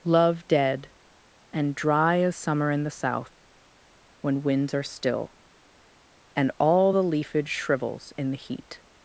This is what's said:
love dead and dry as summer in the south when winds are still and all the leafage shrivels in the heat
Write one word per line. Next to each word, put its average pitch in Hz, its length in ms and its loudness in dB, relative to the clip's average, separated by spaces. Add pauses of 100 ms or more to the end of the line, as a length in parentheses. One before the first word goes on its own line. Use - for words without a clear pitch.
love 170 440 4
dead 139 420 2 (600)
and 147 240 -2
dry 156 460 2
as 180 160 0
summer 147 340 0
in 147 140 0
the 151 60 -4
south 123 420 -6 (880)
when 139 220 -2
winds 139 300 0
are 143 100 -2
still 113 480 -4 (1040)
and 135 240 0
all 185 320 4
the 190 140 2
leafage 151 460 -2
shrivels 117 680 -4
in 135 140 -2
the 139 60 -6
heat - 440 -12 (220)